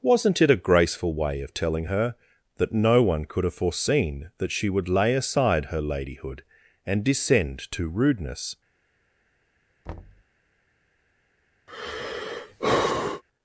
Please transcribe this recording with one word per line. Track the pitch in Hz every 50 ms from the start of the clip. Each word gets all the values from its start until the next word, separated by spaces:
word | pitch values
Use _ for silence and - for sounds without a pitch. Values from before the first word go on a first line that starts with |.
| -
Wasn't | 254 247 226 - 214 175 -
it | 165 143
a | 131
graceful | 92 - - 87 87 87 82 - - - 85 78
way | 76 76 73 71 69
of | 69 - _
telling | - 87 80 80 80 82
her | 87 98 101 113 120 117 _ _ _ _ _ _ _ _
that | - 92 -
no | - 110 107 110 117 123 123
one | 98 82 78 76
could | - - 95 90
have | 87 -
foreseen | - 95 85 - - - - 139 147 101 78 71 69 73 82 _
that | _ 98 87
she | - - - 101
would | 92 98 87
lay | 90 92 95 104 117 127
aside | 135 123 - - 147 131 113 90 78 73
her | - - 78
ladyhood | 76 73 71 69 69 69 65 - - 69 67 - _ _ _ _ _ _ _ _ _
and | - 98 104 101
descend | 131 135 - - - 135 110 82 69 67 67 - - -
to | - 87 80
rudeness | 82 104 131 147 135 101 78 65 60 - - - - _ _ _ _ _ _ _ _ _ _ _ _ _ _ _ _ _ _ _ _ _ _ _ _ _ _ - - - - - - _ _ _ _ _ _ _ _ _ _ _ _ _ _ _ _ _ _ _ _ _ _ _ _ _ _ _ _ _ _ - - - - - - - - - - - - - - - - - - _ - 69 - - - - - - - - - - _ _ _ _